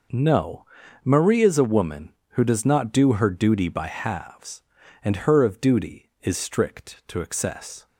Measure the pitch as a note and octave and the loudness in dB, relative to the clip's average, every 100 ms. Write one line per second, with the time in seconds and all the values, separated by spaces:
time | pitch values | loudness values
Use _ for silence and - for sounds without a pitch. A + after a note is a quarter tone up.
0 | _ A#2+ D3+ B2+ E2+ - _ - - _ | _ -2 0 0 -2 -14 _ -20 -20 _
1 | C3 C#3+ F3 A#3 G#3+ D3 B2 G#2+ E2+ D2 | 0 2 4 4 4 4 2 2 0 -8
2 | D#2+ _ _ - A#2+ A2+ C3+ D3 A#2+ C#3 | -18 _ _ -2 0 0 0 0 0 2
3 | C#3 G#2 G#2+ F2+ G#2+ G#2+ F2 D#2+ D#2+ - | 2 2 0 2 0 2 -2 -4 -10 -8
4 | A2+ F2 - - - - _ _ - _ | -8 -8 -12 -20 -20 -20 _ _ -20 _
5 | G#2+ G2 - D3+ A#2 F#2 C3+ A#2+ F2 - | -6 -2 2 4 2 0 0 0 -2 -14
6 | _ _ - F2+ - - G2+ - - - | _ _ -6 -6 -6 -4 -4 -6 -20 -20
7 | - F2+ D#2+ - F#2+ - - - _ | -10 -10 -8 -6 -8 -8 -16 -18 _